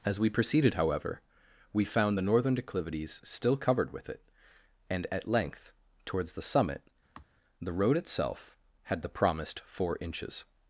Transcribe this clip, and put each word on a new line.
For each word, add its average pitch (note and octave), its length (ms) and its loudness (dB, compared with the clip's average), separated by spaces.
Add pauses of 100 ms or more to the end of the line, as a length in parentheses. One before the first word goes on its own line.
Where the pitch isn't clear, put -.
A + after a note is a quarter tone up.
As G2+ 160 -2
we A2 100 4
proceeded, A#2+ 440 2
however, D#2+ 480 -2 (520)
we G#2 120 2
found G#2 320 2
the F#2+ 60 0
northern A#2+ 340 4
declivities D#2+ 680 -4
still - 340 0
covered A#2+ 340 2
with - 180 -10
it, - 120 -8 (680)
and F2+ 220 -2
at - 160 -4
length, G#2+ 440 -2 (340)
towards - 280 -4
the - 80 -8
summit, G2 400 2 (800)
the F2 100 -4
road G2 240 4
itself - 580 -4 (300)
had E2+ 180 -4
the E2 60 -8
promised E2 520 0
four - 400 -4
inches. - 440 -6 (260)